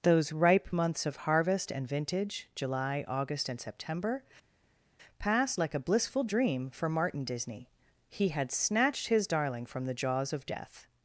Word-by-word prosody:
Those 165 -2 +5
ripe 175 +4 +5
months 165 -3 0
of 145 - -3
harvest 180 +5 +2
and 135 -1 -4
vintage, 180 +9 -3
July, 135 +1 -2
August, 135 +2 -2
and 120 -1 -6
September, 215 - -5 0.9
passed 225 0 +2
like 165 -3 0
a 145 - 0
blissful 230 - +1
dream 210 - +1
for 160 +6 -3
Martin 160 -4 -1
Disney. 120 0 -6 0.4
He 200 -2 0
had 140 -5 -3
snatched 255 +6 +3
his 220 -4 +4
darling 140 -7 -1
from 130 +2 -6
the 130 0 -3
jaws 130 +1 -1
of 140 -3 -5
death. - - -9
155 Hz, 160 wpm, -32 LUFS, 135-195 Hz, 0.9 s, Those